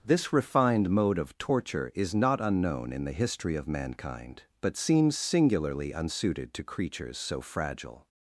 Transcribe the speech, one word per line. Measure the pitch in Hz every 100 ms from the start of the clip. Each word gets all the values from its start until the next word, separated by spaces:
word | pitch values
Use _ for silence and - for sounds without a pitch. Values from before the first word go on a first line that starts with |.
This | 117 175 -
refined | 147 - 143 127 113 92
mode | 101 101 90
of | 71 -
torture | - 131 - 80 64
is | - 95
not | 104 127 135
unknown | 107 95 90 65 60
in | 65
the | 71
history | 76 117 - 90
of | 78 69
mankind, | 73 67 64 71 60 60 64 _ _
but | 98
seems | - - 160 156
singularly | 147 - 175 147 98 76 69 71
unsuited | 78 80 - 104 73 62
to | -
creatures | 76 - 87 - 65 62
so | - 67
fragile. | - - 76 65 62 60 _ _